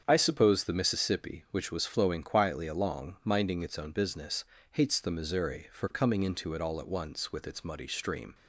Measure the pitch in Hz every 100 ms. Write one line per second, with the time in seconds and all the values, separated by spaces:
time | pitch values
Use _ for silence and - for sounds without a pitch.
0 | - 156 - 156 107 98 - 90 92 -
1 | - 98 - 80 _ 98 - 85 - -
2 | 95 85 - 107 98 71 80 80 98 69
3 | 71 92 110 104 98 87 85 - 78 82
4 | 98 87 78 - - - _ - 143 -
5 | - 82 78 92 82 76 - - 95 -
6 | 123 104 95 90 85 80 82 80 69 90
7 | 78 - - 78 - - 82 76 64 -
8 | - 73 53 -